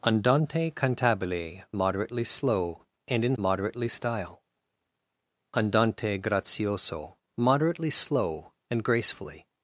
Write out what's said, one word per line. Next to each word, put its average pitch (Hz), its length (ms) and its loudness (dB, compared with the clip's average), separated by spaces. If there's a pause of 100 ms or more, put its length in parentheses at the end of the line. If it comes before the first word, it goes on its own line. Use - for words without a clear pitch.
Andante 143 680 2
cantabile 95 1000 0
moderately 98 520 0
slow, 95 640 -2 (220)
and 117 160 0
in 127 120 2
moderately 98 520 -2
style. 113 560 -4 (1120)
Andante 107 640 2
grazioso 98 960 -4 (200)
moderately 151 540 2
slow, 87 640 -2 (180)
and 117 140 0
gracefully. 104 600 -2 (180)